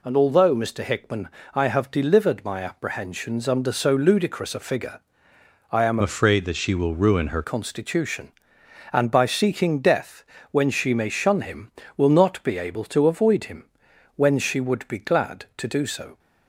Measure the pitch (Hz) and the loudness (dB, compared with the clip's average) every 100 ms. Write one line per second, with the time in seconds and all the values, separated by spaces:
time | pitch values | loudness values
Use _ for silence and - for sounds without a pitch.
0 | 127 135 139 151 185 120 113 - 101 120 | 0 2 4 4 4 2 -4 -8 -6 -6
1 | _ 113 90 - - 139 139 139 135 147 | _ -10 -10 -16 -8 -2 0 0 -2 -4
2 | 139 208 202 113 104 95 92 - 98 - | 2 2 2 -4 -6 -8 -8 -8 -8 -8
3 | 92 90 - 117 123 127 127 - 147 135 | -10 -10 -6 -4 0 0 -2 0 0 4
4 | 151 208 170 - 120 - - 127 - - | 4 2 -2 -6 -10 -10 -6 -6 -6 -16
5 | _ _ _ _ _ _ _ 110 113 113 | _ _ _ _ _ _ _ 0 0 0
6 | 101 - 110 104 90 85 - 92 85 82 | -2 2 4 4 0 -4 -2 0 -2 2
7 | 104 92 76 80 - 120 - - - 170 | 2 2 0 -4 -6 -8 -8 -12 -4 -4
8 | 151 - - _ _ _ _ - - - | -4 -8 -14 _ _ _ _ -20 -4 -2
9 | 120 127 127 - 208 180 175 147 175 135 | 2 2 2 2 0 2 0 2 2 2
10 | - - _ - - 143 139 - 131 117 | -2 -20 _ -20 -4 0 0 0 0 0
11 | 107 - 196 202 - 71 101 - - - | -2 0 0 0 -2 -12 -16 -20 -16 2
12 | 143 151 190 - - 90 90 98 104 147 | 4 6 4 2 -6 -4 -6 -8 -2 2
13 | 147 165 220 196 - - _ _ _ _ | 2 4 2 2 -2 -14 _ _ _ _
14 | _ - 143 139 - 135 127 120 - 104 | _ 2 4 4 0 -4 -2 -4 -4 -10
15 | - 165 - 92 - - 117 143 143 - | 0 0 0 -10 -18 -12 -6 -4 -4 -8
16 | - - _ _ | -14 -20 _ _